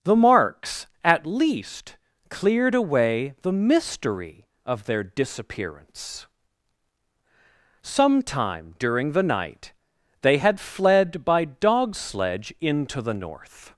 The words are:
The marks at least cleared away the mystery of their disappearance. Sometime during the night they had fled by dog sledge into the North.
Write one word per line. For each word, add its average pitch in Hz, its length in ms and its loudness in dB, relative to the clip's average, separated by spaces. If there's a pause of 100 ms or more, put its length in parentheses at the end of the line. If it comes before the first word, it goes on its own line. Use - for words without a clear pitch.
The 202 120 4
marks 233 720 4 (160)
at 165 240 4
least 220 680 -4 (320)
cleared 233 440 2
away 135 720 0
the 185 80 0
mystery 185 960 -2 (180)
of 117 200 -4
their 110 180 -2
disappearance. - 1200 -8 (1500)
Sometime 123 960 0
during 123 320 -2
the 180 120 0
night 101 500 -6 (480)
they 143 160 4
had 196 220 2
fled 190 680 2
by 170 180 2
dog 214 520 -2
sledge 98 680 -6
into 147 400 -2
the 113 120 -4
North. 87 540 -12 (100)